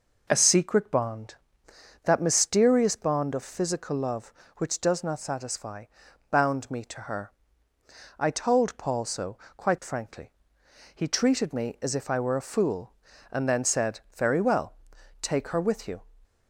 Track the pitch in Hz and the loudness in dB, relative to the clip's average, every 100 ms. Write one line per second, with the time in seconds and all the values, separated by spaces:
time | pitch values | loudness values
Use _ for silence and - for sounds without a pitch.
0 | _ _ _ 147 - 180 175 214 - 135 | _ _ _ 4 4 4 4 0 2 -2
1 | 117 110 110 - _ _ - - - - | -2 -8 -14 -18 _ _ -20 -20 -20 -6
2 | - 165 170 - - 202 240 254 226 - | 0 2 4 2 2 4 6 6 2 0
3 | 156 147 143 135 - - 175 175 - 139 | 0 0 -2 -4 -8 -4 -2 -2 -4 -2
4 | 131 117 - _ - - 160 - 175 175 | -2 -4 -8 _ -20 -8 -6 0 0 0
5 | 170 151 - 135 123 - 113 104 110 _ | -2 -6 -6 -6 -6 -8 -8 -12 -16 _
6 | - _ _ 147 143 139 123 123 110 - | -20 _ _ 4 4 0 -4 -8 -8 -14
7 | 117 104 101 _ _ _ _ _ _ - | -8 -8 -8 _ _ _ _ _ _ -20
8 | - - 151 - - 247 233 - 143 123 | -20 -4 -2 0 2 4 2 -2 -4 -2
9 | 113 - 92 - - - - 175 - 131 | -4 -6 -6 -8 -20 -4 -2 -2 -2 -8
10 | 110 - - _ _ _ _ - - - | -8 -16 -20 _ _ _ _ -20 -20 -6
11 | 160 - 247 262 190 127 120 - 139 135 | -4 2 2 2 0 -2 -4 -4 -4 -4
12 | - 131 123 131 - - 170 92 90 _ | -2 -2 0 -2 -2 0 0 0 -8 _
13 | _ - - 135 131 123 123 131 113 107 | _ -20 -8 -2 2 2 2 0 0 -4
14 | _ - 117 147 226 170 - - - - | _ 0 2 4 2 0 -2 -14 -20 -20
15 | - - - 143 - 170 185 220 - 90 | -20 -12 -2 -2 0 -2 0 -2 -6 -12
16 | - - _ _ | -14 -20 _ _